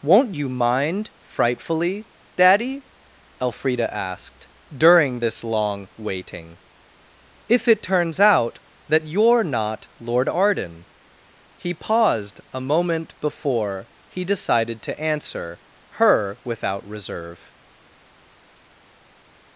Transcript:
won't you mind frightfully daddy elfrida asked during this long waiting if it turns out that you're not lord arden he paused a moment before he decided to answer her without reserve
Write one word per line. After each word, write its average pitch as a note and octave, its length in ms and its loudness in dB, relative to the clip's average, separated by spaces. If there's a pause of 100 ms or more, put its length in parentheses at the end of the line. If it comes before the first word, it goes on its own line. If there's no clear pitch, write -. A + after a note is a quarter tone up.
won't G3+ 300 4
you D3 160 -4
mind C3 720 0
frightfully E3 880 -2 (300)
daddy G#3+ 480 4 (560)
elfrida B2 520 -2
asked F#2+ 540 -8 (260)
during C#3+ 460 4
this A#2 260 -2
long G#2 520 -2
waiting F#2 640 -8 (880)
if B3 200 2
it A3 140 4
turns F3 400 0
out D3 400 4 (280)
that D#3 180 2
you're A3 360 2
not A2 460 -4 (100)
lord A#2+ 300 0
arden A#2 560 -2 (720)
he F3 160 -6
paused D#3 720 -2 (100)
a C3 80 -6
moment E3 600 -2
before G#2 680 -2 (180)
he - 160 -8
decided A#2 600 -2
to - 180 -8
answer A#2 600 -6 (300)
her A2+ 520 0
without G2+ 420 -4
reserve F#2+ 680 -10 (2000)